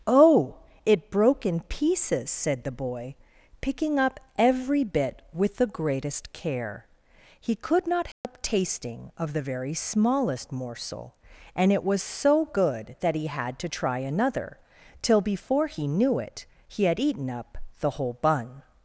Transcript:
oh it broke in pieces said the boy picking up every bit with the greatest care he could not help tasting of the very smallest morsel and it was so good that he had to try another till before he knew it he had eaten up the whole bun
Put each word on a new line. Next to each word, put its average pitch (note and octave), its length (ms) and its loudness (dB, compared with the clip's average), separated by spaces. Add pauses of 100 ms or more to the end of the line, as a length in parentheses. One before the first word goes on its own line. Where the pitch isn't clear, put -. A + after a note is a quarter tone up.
oh C4 480 8 (300)
it G#3 240 4
broke A3 360 2
in E3+ 140 0
pieces F#3+ 680 -2
said C3+ 340 -4
the C3+ 80 -6
boy B2 440 -8 (440)
picking C#4+ 400 -2
up C4 180 0 (200)
every B3+ 440 2
bit D3 400 -2 (120)
with G3 240 -2
the B3 80 4
greatest D3 680 -4
care A#2+ 540 -6 (520)
he - 160 -2
could F4+ 320 0
not F4 220 -2
help - 340 -12
tasting B2+ 760 -4
of D3+ 160 -4
the D3+ 80 -2
very C3 320 -6
smallest G#3+ 760 0
morsel A#2+ 640 -10 (400)
and F#3+ 160 4
it G3 100 2
was G3 200 0
so D4+ 440 2
good C3 540 -2
that E3 160 0
he D#3 100 -2
had C3 320 -6
to F3 100 -6
try C3 300 -4
another C#3+ 600 -2 (420)
till G#3+ 200 6
before A#3 440 0
he D3 220 -4
knew F#3+ 320 2
it - 260 -12 (220)
he - 160 -2
had E3+ 160 2
eaten A#3 280 0
up A#2+ 300 -8 (220)
the C#3+ 120 0
whole B2+ 300 -4
bun C3+ 440 0 (200)